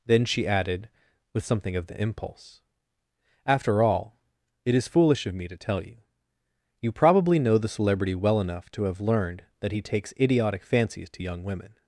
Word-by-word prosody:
Then 115 0 +5
she 115 0 0
added, 95 +1 -1 0.4
with 110 - -3
something 100 -6 -2
of 90 -1 -4
the - - -11
impulse, 105 -1 -7 0.8
"After 125 -6 +3
all, 110 +1 +1 0.5
it 125 0 +3
is 125 -2 +2
foolish 150 +1 +4
of 100 - -5
me 90 -1 -8
to 90 0 -15
tell 95 +1 -4
you. 115 +2 -19 0.8
You 115 -1 -1
probably 175 - +6
know 110 -5 +5
the 110 0 -2
Celebrity 100 -3 0
well 105 +3 +2
enough 90 -3 -6
to 105 - -5
have 95 -1 -3
learned 105 -4 -1 0.2
that 105 - -4
he 105 0 -3
takes 105 0 -5
idiotic 115 -8 +2
fancies 115 -3 0
to - - -11
young 90 -1 -7
women." 100 +3 -9
105 Hz, 180 wpm, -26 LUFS, 95-115 Hz, 0.8 s, probably